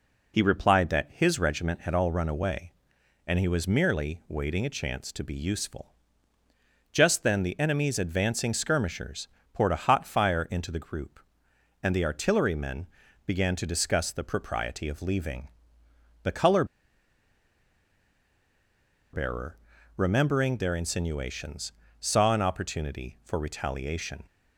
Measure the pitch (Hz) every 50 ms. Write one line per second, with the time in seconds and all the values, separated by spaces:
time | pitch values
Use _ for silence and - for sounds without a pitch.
0 | _ _ _ _ _ _ - 113 101 98 92 - - 104 95 95 90 78 80 73
1 | 71 - - - 160 175 165 - 87 76 78 - 85 82 85 - - 85 80 87
2 | 92 87 82 87 82 80 78 78 92 98 - - 85 87 _ _ _ _ _ _
3 | _ _ _ _ _ 78 87 90 95 90 87 85 78 92 101 139 180 180 107 78
4 | 73 76 80 - _ - 82 76 71 73 80 90 120 143 - - - 67 64 64
5 | - - - - 67 65 71 69 73 90 104 - - - - 69 - _ _ _
6 | _ _ _ _ _ _ _ _ _ _ _ _ _ _ _ _ _ _ - -
7 | 151 175 - - - 120 104 98 92 90 - - 147 156 147 143 147 143 127 -
8 | 113 85 85 92 98 113 117 - - 117 113 - - - 156 147 110 82 - -
9 | 62 64 - - - _ _ _ _ _ _ - 113 95 82 - - - 127 -
10 | - - - 117 107 98 87 82 82 - - 87 85 - 82 82 78 - - 78
11 | 69 - _ - _ _ _ _ _ _ _ _ _ _ _ _ - 95 92 92
12 | 85 78 73 - - - 208 220 156 104 82 73 71 67 65 71 87 - - _
13 | _ - _ _ _ - 95 90 95 92 90 - - 82 87 - - - - 85
14 | 80 - - - - - - - - - 64 58 58 58 - - 80 73 73 -
15 | 87 90 98 95 85 82 65 62 65 - _ _ _ _ _ _ _ _ _ _
16 | _ _ _ _ _ 98 - - - 175 196 190 135 - _ _ _ _ _ _
17 | _ _ _ _ _ _ _ _ _ _ _ _ _ _ _ _ _ _ _ _
18 | _ _ _ _ _ _ _ _ _ _ _ _ _ _ _ _ _ _ _ _
19 | _ _ - 80 69 62 60 62 62 73 - - - - - - - - - -
20 | 95 92 101 127 147 147 143 135 135 131 127 104 98 90 87 85 85 - - 90
21 | 85 82 76 71 65 64 - - - - - - - - _ _ _ _ _ _
22 | - - - 110 104 110 113 107 98 92 - - 95 - - 85 78 71 67 67
23 | 64 64 - _ _ - - 82 76 73 - - - 71 67 67 65 71 82 82
24 | - - 71 - - - _ _ _ _ _